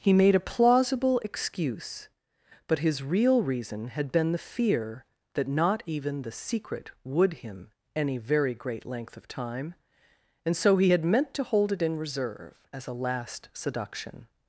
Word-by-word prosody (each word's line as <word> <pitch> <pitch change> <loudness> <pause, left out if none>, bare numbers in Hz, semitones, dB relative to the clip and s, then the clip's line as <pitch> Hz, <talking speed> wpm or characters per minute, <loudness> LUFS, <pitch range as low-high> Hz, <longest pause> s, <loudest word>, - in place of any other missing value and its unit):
He 195 - +5
made 190 +1 +8
a 190 - +6
plausible 250 +4 +4
excuse; 165 - -4 0.6
but 160 - +3
his 150 -3 0
real 230 - +4
reason 120 - -4
had 145 0 -5
been 165 -1 +3
the 170 - +1
fear 130 - -2 0.3
that 135 -2 -1
not 175 +10 +2
even 145 -3 -4
the 115 -3 -8
secret 225 - -6
would 165 +5 +1
him 100 -3 -12 0.3
any 140 -4 0
very 135 +2 +1
great 115 -2 -7
length 120 -2 -9
of - - -17
time, 130 +7 -7 0.7
and 165 +1 +1
so 195 +3 +5
he 190 -1 +5
had 175 -2 +5
meant 255 - +2
to 275 - -1
hold 205 -5 +2
it 195 -3 -2
in 160 -1 +1
reserve 135 -8 -7
as 135 -1 -10
a 125 - -5
last 125 -1 -5
seduction. - - -7
155 Hz, 165 wpm, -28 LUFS, 125-195 Hz, 0.7 s, made